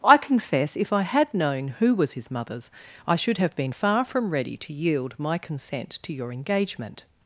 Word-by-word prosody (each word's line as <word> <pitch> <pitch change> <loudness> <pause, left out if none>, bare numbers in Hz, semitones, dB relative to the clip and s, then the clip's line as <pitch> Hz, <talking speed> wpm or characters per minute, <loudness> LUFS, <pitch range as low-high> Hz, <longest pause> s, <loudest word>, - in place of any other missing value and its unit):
"I 280 +2 +12
confess, 215 - +1
if 205 - -2
I 200 -1 +3
had 290 +9 +3
known 140 -8 -1
who 235 +2 +6
was 150 - +1
his 125 0 -11
mothers, 120 0 -7 0.4
I 170 - +5
should 230 +6 +1
have 180 -4 +1
been 135 -3 -2
far 205 - +2
from 250 -5 -2
ready 140 -5 -2
to - - -10
yield 145 -5 -1
my 155 +3 -1
consent 150 -6 -7
to - - -7
your 125 -4 -7
engagement." 195 +10 -3
160 Hz, 200 wpm, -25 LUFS, 135-205 Hz, 0.4 s, I